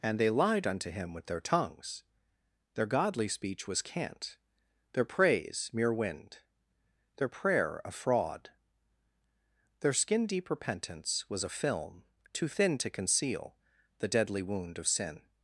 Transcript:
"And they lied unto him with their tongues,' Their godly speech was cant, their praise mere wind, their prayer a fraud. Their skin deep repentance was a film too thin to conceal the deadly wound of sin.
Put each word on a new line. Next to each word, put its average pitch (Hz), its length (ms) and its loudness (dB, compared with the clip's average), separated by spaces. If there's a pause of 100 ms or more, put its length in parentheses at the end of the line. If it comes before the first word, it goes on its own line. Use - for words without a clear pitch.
"And 110 160 2
they 110 100 6
lied 180 380 4
unto 92 220 -2
him 87 240 -6
with 82 140 -10
their 85 140 -2
tongues,' - 600 0 (720)
Their 110 100 2
godly 127 420 0
speech - 400 -6
was 92 160 -2
cant, - 560 -8 (540)
their 123 120 2
praise - 720 2
mere 117 180 4
wind, 101 500 -4 (720)
their 135 120 0
prayer 110 560 0
a 92 60 -8
fraud. 101 640 0 (1300)
Their 143 140 2
skin 220 340 2
deep 185 220 -2
repentance - 760 -4
was 98 140 -2
a 92 80 -2
film 92 540 -4 (280)
too - 160 -4
thin 175 300 2
to 110 120 -2
conceal 101 640 -2 (420)
the 107 100 -2
deadly 104 360 2
wound 90 340 -4
of 82 80 -6
sin. 82 400 -2 (180)